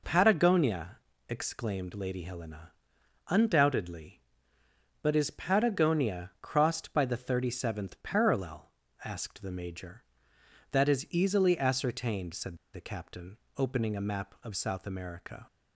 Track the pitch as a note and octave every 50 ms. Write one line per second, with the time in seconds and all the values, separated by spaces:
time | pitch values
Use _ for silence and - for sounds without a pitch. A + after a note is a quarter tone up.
0 | - - - E3+ F#3+ A3 G3 D3+ F3 F3 F#3 F3+ D#3 A#2 G2 E2+ D#2+ F2 A2 _
1 | _ _ _ _ _ - A#2+ A#2 - - - - B2 A2 G2 F#2+ F#2 F2+ F2+ G2+
2 | G2 F#2+ F#2 F#2+ E2 F2 F#2 E2+ E2+ D#2+ D#2+ D2+ D#2+ - _ _ _ _ _ _
3 | _ _ _ _ _ - E3 G3+ A#3 A3+ F3 D3+ C#3 C#3+ C3+ A2+ F2 F2 E2+ E2
4 | D#2 D#2 - _ _ _ _ _ _ _ _ _ _ _ _ _ _ _ _ _
5 | - D3+ D3+ D3+ D3 - - - - - F#3 G#3+ A3+ A#3+ G3+ - D#3 D#3+ D#3+ D#3
6 | C3+ G#2+ F2+ F2 F2+ - _ _ - - - D3+ D3+ D#3+ E3 - - - _ D3+
7 | C3+ B2 B2 A2+ - - B2+ B2+ B2+ B2 A#2 - - A#2 G#2+ G#2 G2 F#2 - _
8 | - - - G3+ A#3 A3 C#3 G2+ F#2 D#2+ D2+ - - _ _ _ _ _ _ _
9 | - A2 G2+ F2 - - _ - G2 F#2+ F#2 F2+ F2 F2 E2+ - - E2+ F2+ -
10 | _ _ _ _ _ _ _ _ _ _ - - _ _ - C3+ C#3 D3 C#3+ B2+
11 | - _ - E3+ F#3 F#3+ F#3 G3+ F#3 F3+ F3 - C#3 C3 C3 - - B2+ A#2+ -
12 | - A#2+ G#2+ G2 F#2 F2 E2+ - - F#2+ F2 - _ _ - F2+ _ - G#2 F2
13 | - - - F2+ F2 F2+ G#2 _ _ _ _ - C3+ B2+ C3 A#2+ A2+ A2 G#2 G2+
14 | G2+ G#2 G2+ G2 F#2+ _ - _ - A2+ G2+ - - A2 F#2+ F#2 - G#2 F#2+ F#2
15 | F#2 F2+ F2 F2+ _ - A2+ G#2 A2+ - _ _ _ _ _